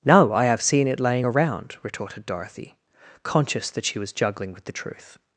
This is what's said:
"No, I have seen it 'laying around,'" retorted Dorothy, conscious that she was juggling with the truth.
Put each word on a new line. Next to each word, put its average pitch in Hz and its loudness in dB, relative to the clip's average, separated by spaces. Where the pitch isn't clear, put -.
"No, 139 6
I 117 4
have 117 2
seen 139 2
it 131 -2
'laying 123 0
around,'" 123 -2
retorted 104 -12
Dorothy, - -10
conscious - 0
that - -6
she - -4
was 101 -8
juggling 101 -2
with - -20
the - -10
truth. - -14